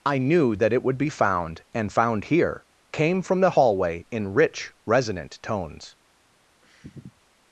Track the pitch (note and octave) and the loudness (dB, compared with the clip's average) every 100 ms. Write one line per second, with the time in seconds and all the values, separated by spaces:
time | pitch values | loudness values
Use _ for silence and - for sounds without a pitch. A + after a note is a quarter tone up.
0 | C#3+ C#3 C3 F3 B2+ G#2 A2 A#2+ A#2+ C3 | -2 -2 2 2 2 2 2 2 0 -2
1 | C#3+ - G#2+ F2+ E2 E2 _ A#2 G#2 - | -4 0 0 2 -2 -10 _ -6 -2 0
2 | A2+ A2 - E3 G2 - _ _ _ - | 0 -2 0 2 2 -4 _ _ _ -2
3 | D#3 F#3 - F#3 F#3 D#3 B2+ F#2+ F2 E2+ | 0 0 0 2 4 4 4 4 -2 -4
4 | - A#2 G2 G#2 D#3+ - - _ - A#2+ | -8 -6 -2 2 2 0 -14 _ 0 2
5 | A2+ F2+ C#2 - - G#2+ D#2+ D2 - _ | 2 -8 -10 -14 -8 -6 -6 -12 -20 _
6 | _ _ _ _ _ _ _ _ - - | _ _ _ _ _ _ _ _ -20 -20
7 | - _ _ _ _ | -20 _ _ _ _